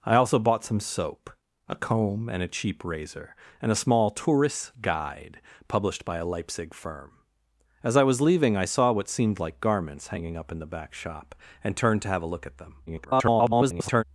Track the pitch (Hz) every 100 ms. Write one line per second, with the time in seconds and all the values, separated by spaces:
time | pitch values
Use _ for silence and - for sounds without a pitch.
0 | - 117 123 131 113 113 - 107 - -
1 | 78 - - - _ _ - - - 113
2 | 104 101 117 90 90 - 107 - 87 78
3 | 78 - - - - _ 117 107 - 117
4 | 104 - - 143 143 - - 123 104 80
5 | 73 73 - - - - _ 107 98 -
6 | - 85 87 85 82 - 80 - 85 73
7 | 71 _ _ _ _ _ _ _ 131 131
8 | 135 123 151 180 131 101 92 - 123 107
9 | 98 - 113 98 80 - 110 104 80 71
10 | - 87 82 82 - 82 78 82 78 -
11 | 85 78 - - - - 104 92 117 107
12 | 98 92 82 85 - - - - - 80
13 | - - - 113 117 120 135 87 - 120
14 | 110